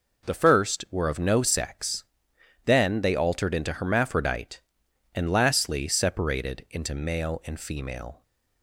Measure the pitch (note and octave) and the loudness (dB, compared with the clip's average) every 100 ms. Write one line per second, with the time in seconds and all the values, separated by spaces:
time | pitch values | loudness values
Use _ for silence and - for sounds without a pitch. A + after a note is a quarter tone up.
0 | _ _ - F#2 E3 A#2 G2 - - F#2 | _ _ -8 4 6 6 4 -4 -4 0
1 | D#2+ D2+ F2 A2+ B2+ - - - - - | 0 0 2 2 2 0 -2 -6 -6 -6
2 | _ _ _ _ _ _ - C3 F#2+ G#2+ | _ _ _ _ _ _ 2 4 4 2
3 | F#2+ D#2 E2+ F2 F#2 E2 D#2 D#2+ F#2 A2 | 2 2 2 0 0 0 -2 -4 0 0
4 | B2+ E2+ C#2 A#1+ - - _ _ _ _ | 0 0 -2 -4 -8 -18 _ _ _ _
5 | _ - E2+ G2+ B2+ - - D2 C#2+ - | _ -4 0 2 2 2 -2 -4 -2 0
6 | F#2 - D#2+ C2 C2 C2 - - D#2 C#2+ | 0 0 -2 -2 -4 -8 -10 -10 -6 -4
7 | D#2 E2 D#2+ D#2+ - D#2+ - D2+ C2 B1+ | -4 -4 -4 -6 -8 -12 -8 -8 -6 -10
8 | A#1+ - _ _ _ _ | -12 -16 _ _ _ _